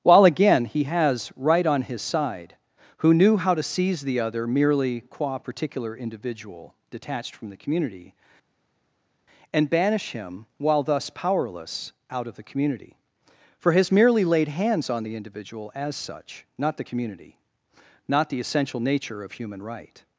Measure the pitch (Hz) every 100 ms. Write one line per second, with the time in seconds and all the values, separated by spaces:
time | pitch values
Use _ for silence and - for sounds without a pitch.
0 | 185 180 185 151 202 147 117 147 139 170
1 | 151 123 - - 135 170 165 143 117 120
2 | - 165 139 95 85 - _ _ _ _
3 | 160 165 202 214 170 160 147 - 185 165
4 | 139 123 113 113 117 135 147 143 131 120
5 | - - 143 131 - - 151 135 113 110
6 | 120 107 123 110 107 87 82 _ _ -
7 | - 127 - - 107 98 - 170 139 95
8 | 90 _ _ _ _ _ _ _ _ _
9 | _ _ _ _ _ 156 147 165 196 214
10 | - 120 92 92 113 _ 147 151 139 143
11 | - - 180 190 120 87 82 - - _
12 | _ 127 120 101 - 139 147 117 90 _
13 | _ _ _ _ _ _ 180 165 185 196
14 | 240 233 175 165 151 147 214 196 135 117
15 | 110 110 107 104 104 113 104 139 147 143
16 | - 78 - - _ - 147 151 123 123
17 | 120 92 78 _ _ _ _ _ _ _
18 | - 139 156 127 117 151 135 123 120 139
19 | - 104 98 - 113 101 107 113 76 -
20 | _